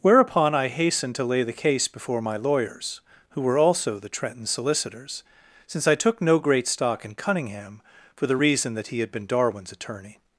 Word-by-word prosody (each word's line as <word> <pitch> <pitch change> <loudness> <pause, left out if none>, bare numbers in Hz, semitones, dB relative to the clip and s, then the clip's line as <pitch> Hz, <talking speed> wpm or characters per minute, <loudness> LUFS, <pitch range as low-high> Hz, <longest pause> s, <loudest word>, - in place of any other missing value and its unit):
Whereupon 190 - +6
I 135 -2 +2
hastened 150 -1 0
to 135 - -2
lay 125 +1 +1
the 115 -1 -6
case 135 -3 +1
before 120 -3 -6
my 110 -1 -4
lawyers, 130 +2 -3 0.3
who 145 - -6
were 130 +2 +1
also 170 - +3
the 105 +1 -14
Trenton 115 +1 -7
solicitors, 140 -3 -2 0.5
since 160 -2 -4
I 155 - +8
took 230 +8 +1
no 160 -2 +4
great 140 -5 +2
stock 120 -5 -1
in 110 - -13
Cunningham 105 - -5 0.3
for - - -2
the 130 - +1
reason 135 -4 +2
that 110 -1 -7
he 120 - -6
had 110 - -3
been 110 -3 -8
Darwin's 110 -5 -1
attorney. 105 -2 -13
125 Hz, 190 wpm, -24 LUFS, 110-150 Hz, 0.5 s, I